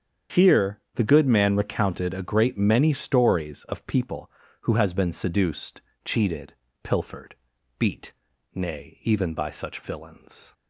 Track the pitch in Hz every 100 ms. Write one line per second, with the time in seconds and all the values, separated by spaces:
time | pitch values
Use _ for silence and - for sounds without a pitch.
0 | _ _ _ - 190 127 98 104 _ -
1 | 110 147 139 113 101 101 101 - 101 85
2 | 90 92 92 107 123 101 101 113 156 139
3 | - 131 120 90 76 73 - - - 131
4 | - 73 - _ _ _ - 110 101 90
5 | 90 80 92 95 90 - - - _ _
6 | - 120 101 78 71 _ _ _ - 95
7 | - 71 - - _ _ _ _ 110 -
8 | - _ _ _ _ 98 87 76 76 _
9 | - 104 87 80 76 - - - - 80
10 | 80 78 - - - _